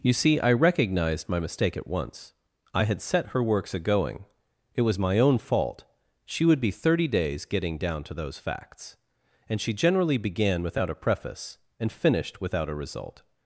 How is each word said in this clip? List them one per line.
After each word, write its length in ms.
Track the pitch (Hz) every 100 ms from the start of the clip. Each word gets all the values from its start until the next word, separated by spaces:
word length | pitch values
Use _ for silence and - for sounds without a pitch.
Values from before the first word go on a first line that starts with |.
You 120 | 123
see, 260 | 123 156 151
I 120 | 123
recognized 760 | 120 165 175 107 92 82 78 -
my 100 | 87
mistake 380 | 80 - 98 -
at 100 | -
once. 460 | 87 62 - - _ _ _ _
I 120 | 92
had 160 | 101 98
set 320 | - 180 170
her 100 | 131
works 320 | 113 104 -
a 40 | 90
going; 460 | 87 104 71 52 - _ _ _ _
it 80 | -
was 160 | 117 98
my 220 | 95 101
own 180 | 135 123
fault; 480 | - 113 64 - _ _ _ _
she 180 | - -
would 160 | 165 151
be 120 | 113
thirty 360 | - 160 165 160
days 380 | 104 78 73
getting 320 | - 98 85 80
down 260 | 87 78
to 100 | 73
those 240 | 78 73 -
facts. 580 | - - - - - - _ _ _ _ _
And 140 | 110
she 120 | -
generally 440 | 107 170 190 170 131
began 460 | 104 92 104 87
without 260 | 87 - 98
a 60 |
preface 640 | 78 - 101 60 - - - _ _
and 120 | 110
finished 500 | - 170 95 - -
without 260 | 92 90 78
a 60 |
result. 480 | 76 71 - 50 - _ _